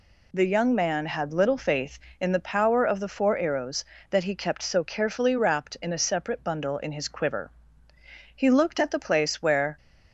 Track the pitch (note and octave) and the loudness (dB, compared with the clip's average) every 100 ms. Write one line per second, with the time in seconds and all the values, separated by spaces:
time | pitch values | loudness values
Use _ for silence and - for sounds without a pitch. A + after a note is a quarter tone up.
0 | _ _ _ F3+ F#3 G3+ B3 A#3 E3+ D3+ | _ _ _ -2 2 4 2 2 2 0
1 | D#3 D#3 D3 D#3+ G#3 C4+ - C#3 C#3 - | -2 -4 -2 2 2 2 0 0 -2 -12
2 | - - F#3 F#3 - G3+ A3 A#3+ B3 G3 | -20 -6 -2 -2 -2 0 2 4 2 0
3 | G3 - G3+ G#3+ E3 C#3 B2+ D3 - - | -4 0 0 2 -2 -2 -4 -8 -12 -20
4 | - G3 F3+ G3 F3+ - - F#3 D#3+ - | -2 -2 -2 -4 -4 -4 0 -2 -2 -2
5 | G#3+ - B3 B3+ G3+ D3+ - - F3 E3+ | -2 0 0 2 2 0 -4 -10 -6 -4
6 | - F3+ G3 - - D#3+ C#3+ C#3+ D#3 D3 | -2 -2 -4 -6 -4 -4 -4 -4 -6 -8
7 | C#3+ - D3+ A2 E2+ - - - _ _ | -10 -2 -2 -2 -10 -18 -20 -20 _ _
8 | - - - - C4+ C4 E4 - D4+ D#4 | -20 -20 -20 0 4 6 4 0 -2 -2
9 | - D#3 D3+ - D#3+ C#3+ C#3+ D#3 _ - | 0 0 2 -2 0 2 0 -6 _ -20
10 | _ | _